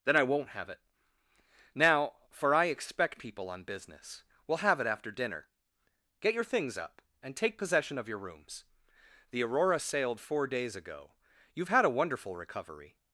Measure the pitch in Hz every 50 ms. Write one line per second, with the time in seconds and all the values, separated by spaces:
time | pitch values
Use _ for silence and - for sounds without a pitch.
0 | _ 139 143 156 135 127 131 - - - - 104 90 95 90 _ _ _ _ _
1 | _ _ _ _ _ _ _ _ _ _ _ - _ _ _ 131 156 165 160 147
2 | 147 131 - _ _ _ - - - 139 147 160 170 175 139 - - - - -
3 | 175 156 - - - 117 104 101 95 92 90 92 87 - 101 95 - - 78 -
4 | - - - - _ _ _ _ _ - 160 160 202 208 180 135 120 113 107 -
5 | - 113 101 123 123 117 85 76 - _ _ _ _ _ _ _ _ _ _ _
6 | _ _ _ _ - 214 226 233 226 - - 226 156 127 107 95 82 - _ -
7 | _ _ _ _ - 131 131 - 220 226 214 - 202 170 175 156 143 - 147 127
8 | 110 113 110 101 98 90 82 76 76 - - - _ _ _ _ _ _ _ _
9 | _ - - - _ _ - 123 120 113 123 143 175 190 175 151 - - - 143
10 | 131 123 117 107 - - 151 147 139 131 131 123 123 120 98 95 82 85 78 71
11 | 71 - _ _ _ _ _ _ _ _ _ 151 180 170 208 262 233 156 120 131
12 | 160 170 131 - - 101 92 87 85 - - 107 85 82 78 73 73 76 _ _
13 | _ _